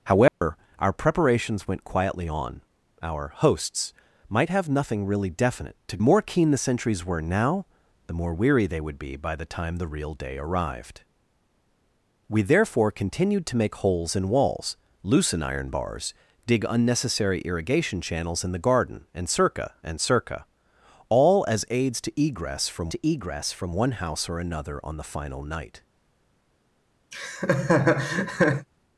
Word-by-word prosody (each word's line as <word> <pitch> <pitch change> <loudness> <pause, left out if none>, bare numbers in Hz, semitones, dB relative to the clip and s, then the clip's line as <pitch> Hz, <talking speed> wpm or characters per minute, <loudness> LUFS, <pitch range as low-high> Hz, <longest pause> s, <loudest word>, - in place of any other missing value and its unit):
However, - - +5 0.2
our 95 - +2
preparations 120 - +2
went 95 - -4
quietly 95 -2 -2
on; 75 -4 -6 0.4
our 75 -3 -5
"hosts" - - +1 0.4
might 140 +11 +2
have 195 -1 +1
nothing 135 -7 -1
really 100 -1 -1
definite 125 +7 -2
to 105 - -3
the 105 +6 +3
more 205 +8 +8
keen 170 -6 +3
the 140 - +4
sentries 115 -7 -1
were 90 -3 -3
now, 115 - 0 0.4
the 85 - -6
more 85 0 -3
weary 120 - +4
they 80 -3 -5
would 75 -2 -8
be 70 -2 -10
by 80 +3 -5
the 85 +1 -10
time 85 0 -6
the 90 +1 -5
real 75 0 -8
day 65 -2 -9
arrived. 75 -4 -5 1.2
We 110 +1 +2
therefore 115 - +4
continued 170 - -1
to 125 - -3
make 105 -3 +1
holes 85 -4 0
in 95 -1 -1
walls, 135 +5 +1 0.3
loosen 85 -3 +3
iron 70 -1 -4
bars, - - -5 0.3
dig 120 -2 +3
unnecessary 115 -5 +2
irrigation 90 - -1
channels 85 +1 -3
in 90 - -4
the 90 +3 -6
garden, 125 -3 +2
and 90 +2 -7
circa, - - +1
and 80 -1 -8
circa, - - +1 0.6
all 180 +9 +7
as 110 -2 +1
aids 125 0 0
to 145 - -3
egress 150 -6 -1
from 85 -3 -7
to 155 - -3
egress 160 -5 -2
from 90 -2 -7
one 120 +8 +1
house 85 -4 -4
or 85 -1 -5
another 75 -4 -7
on 75 +1 -9
the 75 - -11
final 70 -3 -8
night. 75 -1 -10
95 Hz, 150 wpm, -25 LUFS, 80-125 Hz, 1.2 s, more